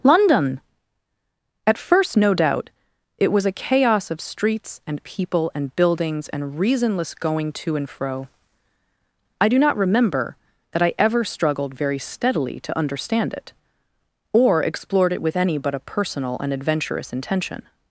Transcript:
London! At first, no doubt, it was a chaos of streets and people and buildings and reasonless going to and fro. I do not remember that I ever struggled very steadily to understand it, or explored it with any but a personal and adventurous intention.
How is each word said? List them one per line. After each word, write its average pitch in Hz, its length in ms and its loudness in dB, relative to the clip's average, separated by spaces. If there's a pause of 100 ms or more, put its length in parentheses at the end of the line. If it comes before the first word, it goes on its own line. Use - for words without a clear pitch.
London! 262 580 4 (1040)
At 220 100 2
first, - 400 2
no 208 160 4
doubt, 151 380 0 (480)
it - 80 4
was 196 180 2
a 196 60 2
chaos 240 580 0
of 156 100 -6
streets - 680 -4
and 147 160 -6
people 170 500 -2
and 143 220 -6
buildings 160 540 0
and 143 280 -6
reasonless 214 560 0
going 156 400 -2
to - 220 -4
and 143 120 -2
fro. 135 400 -6 (1120)
I 214 80 6
do 240 120 4
not 294 180 2
remember 190 600 0 (340)
that 170 100 -2
I 175 160 2
ever 220 260 2
struggled 143 520 -2
very 139 240 -2
steadily 160 600 -2
to - 160 -6
understand 160 560 -2
it, - 200 -12 (800)
or 220 300 6
explored 185 500 0
it 180 80 -4
with 160 140 -2
any 180 240 0
but 139 160 -2
a 131 40 -6
personal 135 600 -4
and 139 120 -2
adventurous 151 600 -2
intention. 175 480 -4 (280)